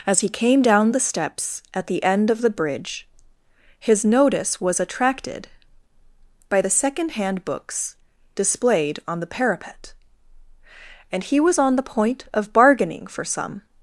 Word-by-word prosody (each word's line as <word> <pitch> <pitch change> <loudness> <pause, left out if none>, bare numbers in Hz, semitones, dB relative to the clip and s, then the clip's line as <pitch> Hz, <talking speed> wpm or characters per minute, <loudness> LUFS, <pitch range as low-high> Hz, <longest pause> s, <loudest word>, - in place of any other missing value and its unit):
As 195 -2 +4
he 200 - -1
came 250 +6 +3
down 220 -2 +5
the 265 - 0
steps 260 - -2
at 185 -1 -6
the 185 - -4
end 195 +4 +2
of 230 0 0
the 235 - +3
bridge, 160 -9 -6 0.7
his 220 -3 +2
notice 255 +5 +2
was 180 -2 0
attracted 255 +8 -3 1.0
by 195 -1 +3
the 190 0 0
second 280 - +1
hand 190 -3 -4
books - - -6 0.4
displayed 200 -6 +1
on 170 +1 -6
the 170 - -7
parapet, 230 -9 -4 1.2
and 185 0 -4
he 285 +8 +1
was 345 0 +3
on 265 -2 +3
the 270 - 0
point 245 -1 -3
of 215 -1 -3
bargaining 255 +3 +5
for - - -9
some. - - -6
215 Hz, 150 wpm, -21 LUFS, 190-260 Hz, 1.2 s, down